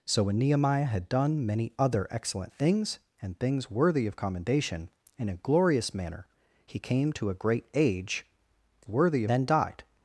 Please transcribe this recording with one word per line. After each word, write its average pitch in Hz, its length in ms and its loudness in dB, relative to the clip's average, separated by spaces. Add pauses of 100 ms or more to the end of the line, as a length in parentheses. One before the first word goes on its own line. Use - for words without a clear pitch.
So - 180 0
when 101 140 0
Nehemiah 139 480 2
had 101 240 -2
done 143 360 2
many 110 320 -2
other 120 320 2
excellent - 440 -6
things, 202 460 0 (220)
and 95 180 -8
things 131 300 -2
worthy 135 380 2
of 101 80 -6
commendation, 92 720 -2 (280)
in 113 120 -4
a 92 60 -4
glorious 151 580 2
manner, 87 320 -8 (400)
he - 140 -10
came 139 340 0
to 107 160 -4
a 95 60 -4
great 113 380 0
age, 104 520 0 (600)
worthy 135 420 2
then 127 160 2
died. 139 400 0 (180)